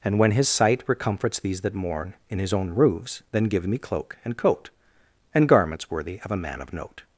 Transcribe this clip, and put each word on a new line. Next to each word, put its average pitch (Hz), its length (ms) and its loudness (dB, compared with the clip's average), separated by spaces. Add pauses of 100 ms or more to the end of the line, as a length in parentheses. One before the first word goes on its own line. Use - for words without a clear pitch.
And 101 140 0
when 110 140 6
his 131 180 2
sight 117 380 2
recomforts 113 520 -2
these 92 220 -4
that 104 140 -4
mourn 87 400 -6 (140)
In 98 100 -4
his 95 140 -2
own 95 180 0
roofs, 110 500 0 (100)
then 110 140 0
give 95 200 0
me 101 120 -2
cloak, - 480 -6
and 120 120 -6
coat, - 320 0 (640)
And 151 140 4
garments 87 440 4
worthy 85 340 -6
of 104 80 -4
a 101 60 0
man 71 240 -6
of 65 120 -12
note. - 300 -12 (140)